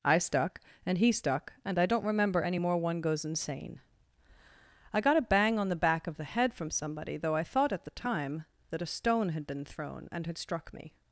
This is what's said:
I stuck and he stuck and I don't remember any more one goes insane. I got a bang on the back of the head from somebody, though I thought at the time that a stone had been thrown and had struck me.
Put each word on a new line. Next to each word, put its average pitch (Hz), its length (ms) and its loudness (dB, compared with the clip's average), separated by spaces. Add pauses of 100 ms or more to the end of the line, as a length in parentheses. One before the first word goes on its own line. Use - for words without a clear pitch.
I 147 140 6
stuck 151 420 0 (260)
and 180 120 0
he 233 140 6
stuck 143 420 -2 (100)
and 190 140 -2
I 175 80 6
don't 226 200 0
remember 208 380 2
any 175 180 0
more 175 200 2
one 170 240 0
goes 156 240 0
insane. 151 540 -6 (1120)
I 208 60 4
got 285 180 6
a 294 40 6
bang 214 360 4
on 196 120 0
the 180 60 2
back 160 320 2
of 156 80 -6
the 156 80 -8
head 240 300 0
from 156 160 -6
somebody, 151 480 -6
though 156 180 0
I 160 80 2
thought - 280 0
at 175 120 -4
the - 60 -12
time 156 560 -4 (240)
that 165 120 -4
a 170 40 -2
stone 226 440 0
had 151 160 -4
been 143 200 -6
thrown - 460 -10
and 170 140 -6
had 165 120 -6
struck - 340 -6
me. - 220 -16 (180)